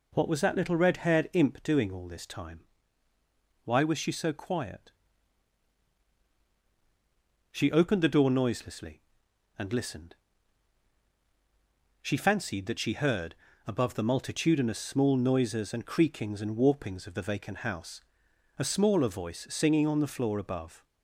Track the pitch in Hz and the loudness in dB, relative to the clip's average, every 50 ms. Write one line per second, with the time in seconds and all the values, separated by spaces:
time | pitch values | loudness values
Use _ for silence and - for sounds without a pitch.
0 | _ _ - 156 156 147 160 139 202 190 - - 170 - 175 160 175 180 170 - | _ _ -2 -2 0 0 0 0 0 0 0 0 0 0 2 4 4 2 2 2
1 | - 175 165 160 156 - - 180 151 120 - - - - 156 143 113 95 95 90 | 2 2 4 4 2 2 4 4 4 4 2 -4 -2 2 2 2 2 0 -6 -10
2 | 90 87 87 82 - - - - 87 80 82 80 _ _ _ _ _ _ _ _ | -10 -12 -12 -12 -14 -12 -12 -12 -10 -12 -14 -18 _ _ _ _ _ _ _ _
3 | _ _ _ _ _ _ _ _ _ _ _ _ _ 113 117 131 151 156 160 147 | _ _ _ _ _ _ _ _ _ _ _ _ _ 2 2 4 4 2 0 -2
4 | - - - - - 165 156 - - - 185 170 127 92 90 - _ - _ _ | -2 -4 -4 -2 -2 -4 -4 -4 -6 -6 -4 -4 -4 -6 -10 -14 _ -20 _ _
5 | _ _ _ _ _ _ _ _ _ _ _ _ _ _ _ _ _ _ _ _ | _ _ _ _ _ _ _ _ _ _ _ _ _ _ _ _ _ _ _ _
6 | _ _ _ _ _ _ _ _ _ _ _ _ _ _ _ _ _ _ _ _ | _ _ _ _ _ _ _ _ _ _ _ _ _ _ _ _ _ _ _ _
7 | _ _ _ _ _ _ _ _ _ _ _ - 143 139 131 156 170 - 220 190 | _ _ _ _ _ _ _ _ _ _ _ 0 0 4 4 4 4 4 2 2
8 | 160 151 139 151 139 135 127 131 127 123 107 - - - - - - 82 78 _ | 2 4 4 4 4 6 4 2 2 0 0 -4 -8 -14 -16 -14 -16 -16 -16 _
9 | _ _ _ _ _ _ _ _ _ _ _ - 104 95 117 123 104 - - 80 | _ _ _ _ _ _ _ _ _ _ _ -10 -6 -4 -4 -4 -4 -6 -12 -14
10 | 82 87 - _ _ _ _ _ _ _ _ _ _ _ _ _ _ _ _ _ | -16 -18 -20 _ _ _ _ _ _ _ _ _ _ _ _ _ _ _ _ _
11 | _ _ _ _ _ _ _ _ _ _ _ _ _ _ _ _ _ _ _ _ | _ _ _ _ _ _ _ _ _ _ _ _ _ _ _ _ _ _ _ _
12 | - - 151 139 - 196 208 202 - - - 98 95 110 117 - - 117 104 - | -4 -2 -2 2 2 2 2 2 -2 -6 -6 -6 -4 -6 -6 -4 -2 -4 -2 0
13 | 143 143 117 92 85 82 - _ _ - _ _ _ - 104 - 123 120 - - | 0 0 0 0 -4 -8 -12 _ _ -20 _ _ _ -8 -2 -2 -2 0 0 -2
14 | 107 113 131 131 - - - - - 165 165 143 127 113 101 - - - - 135 | 0 0 0 0 -2 -6 -8 -2 2 2 2 2 2 -2 -2 -4 -8 -4 0 2
15 | 139 139 135 131 120 131 127 131 123 110 110 110 104 - - 117 107 - - - | 4 4 4 4 2 2 4 2 2 0 -2 -4 -4 -4 -6 -8 -8 -4 4 4
16 | 170 147 - - 123 104 104 98 107 107 110 110 127 139 139 139 - 107 92 90 | 4 4 2 -6 -6 -6 -6 -6 -4 -4 0 4 4 4 4 2 -4 -8 -8 -8
17 | - 98 90 104 92 110 104 101 - - 98 - - 117 95 82 - - - - | -10 -8 -8 -6 -4 -4 -4 -4 -6 -10 -12 -6 -6 -6 -6 -6 -10 -14 -18 -18
18 | _ _ _ _ _ _ _ _ _ _ _ - 139 - - - 202 214 202 180 | _ _ _ _ _ _ _ _ _ _ _ -6 -4 -2 2 2 4 4 4 4
19 | 135 110 95 101 87 85 87 - - - - - - 156 156 151 151 151 151 151 | 2 2 0 -4 -8 -8 -10 -12 -12 -10 -4 0 2 4 4 4 4 2 2 0
20 | 147 139 - - 127 110 104 104 95 - 95 85 80 80 - - _ _ _ _ | 0 -2 -2 -4 -2 -2 -2 -4 -4 -6 -8 -8 -8 -12 -18 -20 _ _ _ _